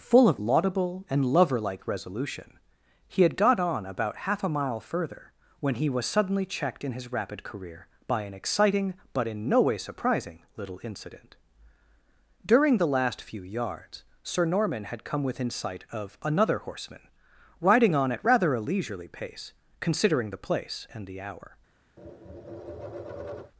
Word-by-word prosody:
Full 245 0 +8
of - - +3
laudable 180 - +1
and 135 0 +2
lover 135 -1 +5
like 95 -3 -6
resolution, - - -6 0.5
he 185 - +4
had 170 - +4
got 230 +4 +6
on 170 - -1
about 95 - -4
half 205 -1 0
a - - +2
mile 140 -7 -1
further, 165 +9 -6 0.3
when 140 -3 0
he 150 +3 0
was 125 -3 -1
suddenly 195 -2 +1
checked 145 -8 -5
in 135 - -3
his 125 0 -9
rapid 105 -4 -5
career 90 -5 -12 0.2
by 105 - 0
an 100 -1 -10
exciting, 195 - +2 0.2
but 125 -3 0
in 110 -1 -5
no - - +6
way - - +3
surprising, 80 -1 -3
little 95 -3 -9
incident. 105 -4 -12 1.1
During 255 +3 +7
the 175 -4 +2
last 130 -4 0
few 105 -4 -11
yards, 115 +5 -7 0.2
Sir 175 - 0
Norman 180 - 0
had 110 +2 -9
come 145 -1 -2
within 125 -1 -3
sight 90 -5 -6
of 105 -3 -8
another 155 +9 +2
horseman, - - -12 0.5
riding 205 +1 +6
on 135 -3 +2
at - - -6
rather 220 - +5
a 115 - -2
leisurely 105 - -4
pace, - - -11 0.3
considering 155 - +2
the 95 - -12
place - - -4
and 100 -4 -11
the 95 0 -11
hour. 100 0 -12
135 Hz, 160 wpm, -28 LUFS, -, 1.1 s, Full